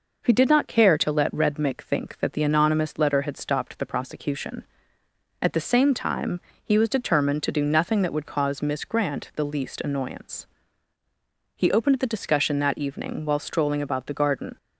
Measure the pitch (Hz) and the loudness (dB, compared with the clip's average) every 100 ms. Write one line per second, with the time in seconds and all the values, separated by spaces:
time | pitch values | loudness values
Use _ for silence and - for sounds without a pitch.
0 | _ _ - 214 254 302 - - 214 160 | _ _ 2 4 6 4 2 4 6 6
1 | - 151 143 147 156 147 147 131 - 143 | 2 0 0 0 0 0 -2 -2 -4 -4
2 | 147 - 151 - 147 151 151 156 156 - | -4 -6 -4 0 2 4 4 2 -2 0
3 | 151 139 139 - - 135 - - 135 127 | 2 2 -2 -8 -2 -2 -2 -8 -4 -4
4 | 131 - - 139 - - - _ _ _ | -6 -6 -6 -4 -6 -10 -14 _ _ _
5 | _ _ _ _ 175 160 - 240 285 254 | _ _ _ _ -2 -2 0 2 2 0
6 | 160 135 143 175 _ _ - 208 220 262 | -2 -2 -2 -6 _ _ 0 2 4 0
7 | - 156 143 147 - 151 147 156 170 214 | 2 2 2 0 -2 -2 2 2 2 0
8 | 190 151 - - 143 139 147 147 - 226 | 0 -2 -4 -2 -2 -2 -2 -4 -2 -2
9 | 180 147 - - 147 147 131 - 147 139 | 0 -4 -6 -6 -4 -4 -6 -6 -4 -2
10 | 127 78 - - - _ _ _ _ _ | -4 -8 -12 -14 -16 _ _ _ _ _
11 | _ _ _ _ _ _ - 226 277 262 | _ _ _ _ _ _ 2 2 2 0
12 | 240 208 - 147 - 143 143 - 143 - | 0 -4 0 0 0 0 0 -2 -6 -6
13 | - - 151 147 - - 147 147 143 131 | -8 -6 -2 -2 -2 -2 0 -2 -4 -6
14 | - 143 147 139 90 - _ | -6 -2 -2 -2 -6 -14 _